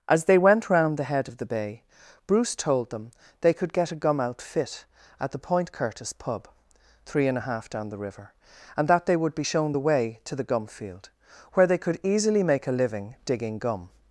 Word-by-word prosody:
As 160 0 +4
they 190 +1 +8
went 200 +5 +6
round 160 -4 +4
the 145 -1 -4
head 135 -3 0
of 120 - -14
the - - -7
bay 110 0 -6 0.4
Bruce 225 +5 +2
told 130 -6 0
them 115 0 -10 0.3
they 170 - +6
could 180 0 -4
get 175 -2 0
a 160 -3 -9
gum 150 -3 +2
out 125 -1 -3
fit - - -5 0.3
at 135 0 -4
the 145 - -8
Point 180 +4 -1
Curtis 120 -6 -5
pub, - - -8 0.6
three 145 -3 +1
and 130 -1 +1
a 125 - -6
half 115 -3 -5
down 105 -1 -7
the 105 -1 -11
river, 100 0 -11 0.4
and 150 0 0
that 175 0 +5
they 180 - +4
would 160 -3 -1
be 150 - -4
shown 155 0 0
the 145 -1 -1
way 120 -7 +1
to 150 - -8
the 135 - -3
gum 115 -4 -2
field 100 -3 -14 0.5
where 185 -1 +8
they 180 -1 +2
could 170 -1 -3
easily 210 +1 +3
make 140 -6 +1
a 130 -2 -1
living 115 -2 -2
digging 115 -5 -3
gum. 105 -7 -4
140 Hz, 220 wpm, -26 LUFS, 115-170 Hz, 0.6 s, they